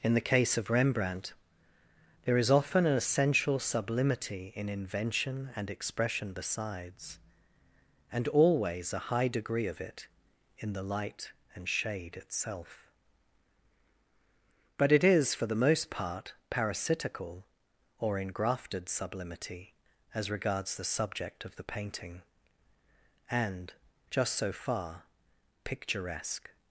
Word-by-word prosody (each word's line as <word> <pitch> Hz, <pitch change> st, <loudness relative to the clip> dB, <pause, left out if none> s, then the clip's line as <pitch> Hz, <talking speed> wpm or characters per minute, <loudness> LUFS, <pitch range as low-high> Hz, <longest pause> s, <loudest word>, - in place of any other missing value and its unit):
In 115 Hz, +1 st, +4 dB
the 115 Hz, -, +2 dB
case 125 Hz, -3 st, +5 dB
of 115 Hz, -2 st, -2 dB
Rembrandt 115 Hz, -7 st, +2 dB, 0.9 s
there 125 Hz, 0 st, +4 dB
is 125 Hz, +2 st, +4 dB
often 145 Hz, +6 st, +6 dB
an 150 Hz, -4 st, +5 dB
essential 140 Hz, +2 st, +4 dB
sublimity 115 Hz, -5 st, -1 dB
in 105 Hz, 0 st, -5 dB
invention 110 Hz, +7 st, -2 dB
and 105 Hz, -2 st, -5 dB
expression 105 Hz, 0 st, -2 dB
besides, 90 Hz, -1 st, -6 dB, 0.9 s
and 120 Hz, 0 st, -1 dB
always 145 Hz, -, +4 dB
a -, -, -5 dB
high 120 Hz, +1 st, +3 dB
degree 115 Hz, -2 st, -2 dB
of -, -, -5 dB
it -, -, -11 dB, 0.5 s
in 105 Hz, -2 st, -5 dB
the 95 Hz, -1 st, -5 dB
light 100 Hz, +1 st, -5 dB, 0.2 s
and 90 Hz, -, -12 dB
shade 95 Hz, -7 st, -1 dB
itself; -, -, -6 dB, 1.9 s
but 140 Hz, +1 st, +5 dB
it 150 Hz, +2 st, +9 dB
is 170 Hz, -9 st, +7 dB
for -, -, -1 dB
the 110 Hz, 0 st, -2 dB
most 140 Hz, +8 st, +4 dB
part -, -, -6 dB, 0.2 s
parasitical 90 Hz, +3 st, -2 dB, 0.5 s
or 105 Hz, -3 st, 0 dB
engrafted 95 Hz, -1 st, -2 dB
sublimity 90 Hz, 0 st, -6 dB, 0.4 s
as 105 Hz, -2 st, -2 dB
regards 100 Hz, -2 st, -2 dB
the -, -, -8 dB
subject -, -, -2 dB
of -, -, -13 dB
the -, -, -10 dB
painting, 95 Hz, -4 st, -8 dB, 1.1 s
and, 95 Hz, -7 st, -2 dB, 0.3 s
just -, -, +2 dB
so -, -, 0 dB
far, -, -, -5 dB, 0.6 s
picturesque. 90 Hz, -5 st, -4 dB
110 Hz, 115 wpm, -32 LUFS, 95-125 Hz, 1.9 s, it